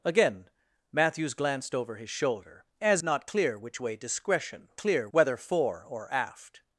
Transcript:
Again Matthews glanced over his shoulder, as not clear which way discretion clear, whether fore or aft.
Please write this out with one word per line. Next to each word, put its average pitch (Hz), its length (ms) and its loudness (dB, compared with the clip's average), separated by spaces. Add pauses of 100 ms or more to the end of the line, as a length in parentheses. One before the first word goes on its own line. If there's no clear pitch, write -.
Again 160 460 2 (420)
Matthews 156 420 2
glanced 139 400 -2
over 117 220 -4
his 107 140 -12
shoulder, - 560 -2 (160)
as 202 220 4
not 156 240 -2
clear 143 320 0
which 117 220 -12
way 113 160 -4
discretion - 800 -4
clear, 147 340 0
whether 143 240 6
fore 131 520 0
or 113 240 -8
aft. - 500 -6 (160)